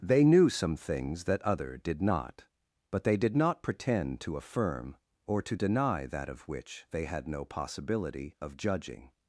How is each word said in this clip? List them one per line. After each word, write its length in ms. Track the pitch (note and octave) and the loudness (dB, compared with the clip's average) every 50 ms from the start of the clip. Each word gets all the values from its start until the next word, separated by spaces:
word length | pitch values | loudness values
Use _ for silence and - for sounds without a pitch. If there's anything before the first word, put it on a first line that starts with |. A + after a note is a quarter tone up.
They 220 | - F2 B2+ C#3+ D3 | 2 4 6 8 8
knew 260 | D3+ E3 F#3 F3+ C3 | 10 10 10 8 8
some 260 | - - G2 E2 D#2+ | 6 2 0 0 0
things 500 | - - - D#2 C2+ C2 C#2 D#2+ E2+ F2 | -2 -4 -4 -4 -2 -2 -4 -6 -6 -2
that 180 | - F#2+ G2+ - | -2 -2 0 0
other 340 | G2+ G2+ D2+ C#2+ C2 B1+ | -2 -2 0 -2 -8 -10
did 240 | B1+ _ E2+ E2 D2+ | -6 _ -4 -2 2
not; 440 | F#2 G#2+ F#2+ D2+ B1 A#1+ _ - - _ _ _ _ _ _ _ _ _ | 2 2 2 2 -2 -6 _ -20 -20 _ _ _ _ _ _ _ _ _
but 140 | - G2 - | -6 0 2
they 140 | A#2 G#2+ | 2 2
did 180 | G2+ A#2 A2 A2 | 4 2 2 4
not 260 | C#3+ D#3 E3+ E3 - | 4 2 2 0 -2
pretend 580 | - - G2+ - - C3+ A#2+ G2+ D2+ C2+ C2 - | -6 -6 -6 -4 -2 0 0 0 0 -2 -4 -6
to 140 | - - D#2 | -6 -6 -6
affirm 640 | C#2+ - - - A#2+ A2 F2+ C#2 B1 B1 C2 C2 _ _ _ _ _ _ | -6 -8 -6 -4 -2 -2 -2 -2 -4 -8 -12 -14 _ _ _ _ _ _
or 140 | - G#2 G#2 - | -2 -2 -2 -2
to 120 | - A2+ | -4 -4
deny 520 | F#2 G2+ F#2+ G#2+ B2+ C#3 C3+ G2+ D2 C2+ | 0 0 2 2 2 0 0 -2 -2 -4
that 240 | B1 - C#2+ C#2 C2+ | -6 -6 -6 -6 -6
of 180 | C2+ - - | -10 -12 -10
which 380 | - D2 B1+ - - - - - _ | -10 -10 -10 -8 -12 -16 -18 -14 _
they 140 | - E2 E2 | -6 -6 -4
had 220 | C#2+ E2+ D2+ C2 | -4 -6 -6 -6
no 160 | D#2 D2 C#2+ C#2 | -6 -6 -6 -8
possibility 920 | _ - - C#2+ - - - D2 - A2 A2 F#2 C#2+ - C2+ C#2 D2+ _ _ | _ -8 -8 -8 -6 -8 -10 -6 -4 -4 -4 -4 -6 -8 -8 -12 -12 _ _
of 160 | - D2 C#2 | -12 -12 -10
judging. 560 | - - G#2 F#2+ F2 C#2+ - A#1 G1+ C2 C2 _ _ _ | -6 -4 -2 -2 -4 -6 -10 -14 -16 -18 -20 _ _ _